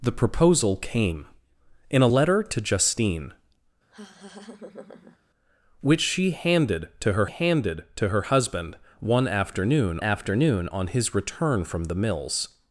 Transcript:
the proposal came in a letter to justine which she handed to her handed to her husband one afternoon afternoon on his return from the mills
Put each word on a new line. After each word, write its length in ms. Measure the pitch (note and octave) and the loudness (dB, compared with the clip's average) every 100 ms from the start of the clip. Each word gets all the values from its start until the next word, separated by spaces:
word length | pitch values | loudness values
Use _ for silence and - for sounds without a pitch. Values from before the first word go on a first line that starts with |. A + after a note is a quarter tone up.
the 80 | A#2+ | -4
proposal 640 | - B2 - E3+ F3 G#2+ F#2+ | 0 -2 4 4 4 2 -2
came 500 | - A#2 G2+ D#2+ C#2 - _ _ _ - - | -2 -2 -2 -2 -12 -20 _ _ _ -20 -2
in 100 | C3+ | 4
a 60 | |
letter 360 | B2 B2+ D#3 G3 | 4 4 4 2
to 200 | G#3+ - | 0 -6
justine 720 | G#2+ F#2+ - - A2 E2 C2+ - _ _ _ _ _ - G#3 - G3 G3+ G#3 G#3 G#3 E3 - - - _ _ _ _ _ _ _ | -2 0 0 0 0 -2 -8 -16 _ _ _ _ _ -20 -20 -20 -20 -18 -20 -18 -18 -18 -20 -20 -20 _ _ _ _ _ _ _
which 200 | C3+ D#3+ | 2 2
she 280 | - - F#3 | 2 0 -2
handed 600 | E3 E3+ F3 C3 E2+ D#2+ - | 0 2 2 2 0 -4 -4
to 140 | A2 | 0
her 120 | G2 | 0
handed 600 | G2 - E3+ E3 G2+ D#2 - | -2 0 0 2 0 -6 -12
to 140 | - G#2 | -4 0
her 120 | G#2 | 0
husband 540 | - C3+ - F2+ E2 - - _ | 2 0 0 -6 -8 -14 -20 _
one 260 | G#2 A#2+ C3 | 0 2 2
afternoon 720 | G2+ G2 - G2 D3+ G2 E2 | 0 -2 0 2 2 2 0
afternoon 680 | G#2+ G#2 - G2+ D#3 G2+ E2+ | -2 -2 0 2 2 2 -2
on 180 | G2 F#2 | -4 -2
his 280 | B2 A2+ | -2 0
return 520 | G2+ - - D#3+ A2+ E2 | -2 -4 -4 0 0 -2
from 180 | F2 | -4
the 100 | E2 | -4
mills 600 | F2 A2 E2 C2 - - _ _ | -2 -2 -2 -4 -6 -8 _ _